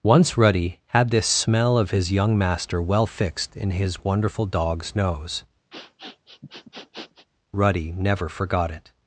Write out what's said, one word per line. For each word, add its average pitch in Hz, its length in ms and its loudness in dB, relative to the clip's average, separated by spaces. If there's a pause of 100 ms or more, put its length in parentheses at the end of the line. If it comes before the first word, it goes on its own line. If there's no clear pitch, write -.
Once 139 320 6
Ruddy 92 520 2
had 120 240 2
this 110 160 0
smell 117 500 2
of 104 140 0
his 92 200 0
young 101 240 2
master 90 460 0
well 98 240 0
fixed - 500 -6
in 101 140 -4
his 92 340 -4
wonderful 101 440 -2
dog's 82 480 -4
nose, 85 480 -4 (2000)
Ruddy 90 440 0
never 92 320 -2
forgot 90 440 -2
it. - 200 -16 (160)